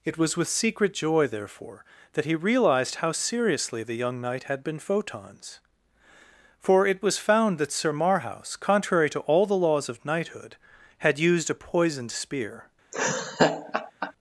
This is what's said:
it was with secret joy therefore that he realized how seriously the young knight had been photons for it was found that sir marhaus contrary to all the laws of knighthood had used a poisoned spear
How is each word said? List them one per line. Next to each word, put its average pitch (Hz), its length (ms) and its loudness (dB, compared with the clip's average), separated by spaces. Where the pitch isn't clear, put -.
it - 140 -6
was 160 180 2
with 170 120 0
secret 214 460 0
joy 156 340 2
therefore 107 580 -12
that - 120 -2
he 160 100 0
realized 165 600 4
how - 160 -2
seriously 165 720 -2
the 117 120 -4
young 123 240 -2
knight 123 260 -6
had 135 180 -6
been 156 160 -6
photons 107 800 -6
for 190 280 4
it 190 160 -2
was 190 160 0
found 214 400 2
that 147 120 -2
sir 156 220 -2
marhaus 147 680 -2
contrary 190 520 2
to 151 80 -6
all 165 260 4
the 202 100 0
laws 160 340 2
of 123 140 -10
knighthood 151 540 -8
had 147 220 4
used 165 320 2
a 147 40 0
poisoned 151 560 -2
spear 113 600 -8